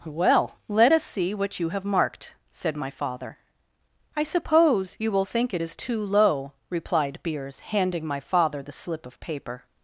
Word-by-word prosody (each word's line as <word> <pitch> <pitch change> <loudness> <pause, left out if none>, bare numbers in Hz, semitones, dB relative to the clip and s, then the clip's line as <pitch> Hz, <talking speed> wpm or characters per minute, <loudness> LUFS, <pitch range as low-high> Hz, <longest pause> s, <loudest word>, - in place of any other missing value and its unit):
"Well, 160 +3 +2
let 225 +7 +6
us 320 -1 +5
see 185 - -2
what 200 -2 -3
you 165 -1 0
have 195 +2 -4
marked," 200 -2 0
said 160 -4 -4
my 135 -2 -4
father. 125 -2 -7 0.8
"I 300 - +1
suppose 310 - +3
you 220 0 0
will 195 -1 +2
think 235 +4 -1
it 170 -2 -1
is 165 0 -5
too 230 -3 -3
low," 195 -10 +3 0.2
replied 165 -3 -1
Beers, 140 -5 -5
handing 185 -6 -1
my 145 -2 -3
father 155 -1 +1
the 145 +1 -12
slip 160 -4 -7
of 125 - -18
paper. 135 -5 -7
180 Hz, 175 wpm, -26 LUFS, 150-210 Hz, 0.8 s, let